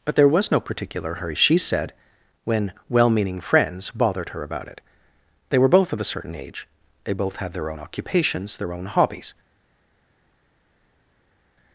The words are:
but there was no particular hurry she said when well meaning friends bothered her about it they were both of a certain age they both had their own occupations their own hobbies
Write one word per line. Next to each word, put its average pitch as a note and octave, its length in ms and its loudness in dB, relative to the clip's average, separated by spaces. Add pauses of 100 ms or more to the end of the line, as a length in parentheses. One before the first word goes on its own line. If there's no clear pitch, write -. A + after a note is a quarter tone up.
but D3 100 -4
there C#3+ 120 8
was E3 240 2
no C#3 80 2
particular F2 560 -6
hurry E2+ 200 -6
she E3 240 2
said D#2+ 340 0 (500)
when G#2 300 -2 (160)
well A#2+ 200 6
meaning G2 300 0
friends F#2 520 0
bothered G2 380 0
her E2 120 -8
about D2+ 260 -6
it - 140 -18 (680)
they C3 100 2
were C3 80 6
both F3+ 260 6
of G#2 80 -4
a G2+ 100 0
certain E2 240 -8
age C#2 320 -12 (360)
they G#2+ 100 -2
both F#2+ 220 -2
had F2+ 180 -6
their D#2+ 160 -4
own D#2 100 -6
occupations G2+ 800 -4
their F2 160 -4
own F2 140 -6
hobbies - 480 0 (2500)